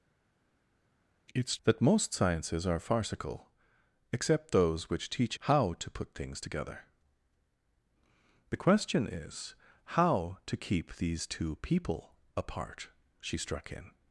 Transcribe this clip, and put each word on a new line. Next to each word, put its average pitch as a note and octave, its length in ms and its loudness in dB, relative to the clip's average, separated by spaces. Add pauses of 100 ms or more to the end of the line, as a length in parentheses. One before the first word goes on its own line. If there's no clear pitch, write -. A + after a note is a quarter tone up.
(1300)
It's - 280 -2
that - 180 4
most F#3+ 320 4
sciences E2+ 540 0
are E2+ 120 2
farcical - 680 -4 (640)
except - 380 0
those E2 380 4
which - 200 -4
teach - 320 -2
how C3 320 2
to - 160 -10
put - 260 -10
things C3 260 -8
together." - 400 -8 (1700)
"The - 120 -6
question F#3 440 4
is - 480 -10 (400)
how G#2+ 520 2
to A2 100 -4
keep - 400 -2
these E2 300 -2
two D#2+ 300 -4
people - 600 -4 (180)
apart," - 540 -8 (320)
she - 160 -6
struck - 340 -6
in. - 260 -14 (140)